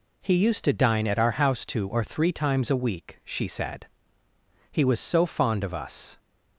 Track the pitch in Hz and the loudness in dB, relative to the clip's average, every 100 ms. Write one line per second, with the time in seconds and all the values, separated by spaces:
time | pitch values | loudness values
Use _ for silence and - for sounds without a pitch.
0 | _ _ - 180 214 220 - 107 123 110 | _ _ 0 4 4 2 0 2 2 2
1 | 107 104 117 110 143 131 - 120 98 117 | 0 2 2 2 0 0 -4 -4 -2 -2
2 | 110 - 170 - 147 135 123 131 123 87 | -4 0 0 0 0 0 0 0 0 -4
3 | - - - - 95 - 78 - - _ | -10 -20 -12 -6 -4 -2 -6 -8 -16 _
4 | _ _ _ _ _ _ _ - 131 117 | _ _ _ _ _ _ _ 0 2 2
5 | - 165 175 - 127 107 95 85 67 - | 2 2 2 0 0 0 -2 -6 -8 -8
6 | - - _ _ _ | -10 -12 _ _ _